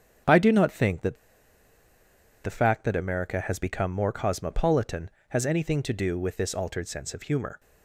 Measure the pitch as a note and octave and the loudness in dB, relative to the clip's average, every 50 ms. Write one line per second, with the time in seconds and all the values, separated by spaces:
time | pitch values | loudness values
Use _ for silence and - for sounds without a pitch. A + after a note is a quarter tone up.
0 | _ _ _ _ _ - D3+ F3 F3+ A3 A3+ G#3+ F#3 - - - C3 G2+ F2 E2 | _ _ _ _ _ 6 6 8 8 6 6 6 4 4 2 0 0 0 0 0
1 | - F#2+ - _ _ _ _ _ _ _ _ _ _ _ _ _ _ _ _ _ | -2 -4 -4 _ _ _ _ _ _ _ _ _ _ _ _ _ _ _ _ _
2 | _ _ _ _ _ _ _ _ - G2 - - A#2+ A2+ A2 - - A#2 G2 F2 | _ _ _ _ _ _ _ _ -10 -10 -2 2 2 2 2 2 -2 -2 -2 -2
3 | F2+ F#2+ F2+ F2+ F2+ - - F#2 - - F#2+ - - F#2 - - G2 F#2 F2+ G2 | -2 -2 -4 -4 -4 -4 -4 -4 -2 -4 -4 -4 -4 -6 -2 -2 -2 -2 0 -2
4 | G#2 G2 - - - G#2 F2+ - - E2 - - - E3 D#3+ C3+ G#2+ - - E2+ | -2 -2 -2 -2 -2 -2 -2 -2 -6 -2 0 2 2 4 4 2 0 -2 -6 -8
5 | E2+ - _ _ _ _ - B2 B2+ C#3 D#3 E3+ D#3+ - D#3 D3 C3+ - A2 G#2 | -8 -10 _ _ _ _ -4 -2 0 0 0 0 0 0 -2 -2 0 -2 -2 -2
6 | G2 F2+ F2 F2+ F2+ F#2 - - F#2+ - - F#2+ F#2+ E2+ - F2+ E2+ - - D#2 | 0 -2 0 0 -2 -4 -2 -2 -4 -4 -2 -4 -4 -4 -4 -6 -8 -6 -10 -10
7 | - - - - - - D3 C#3 G#2 - - _ _ _ _ _ | -10 -10 -12 -12 -4 -4 -2 -2 -2 -6 -10 _ _ _ _ _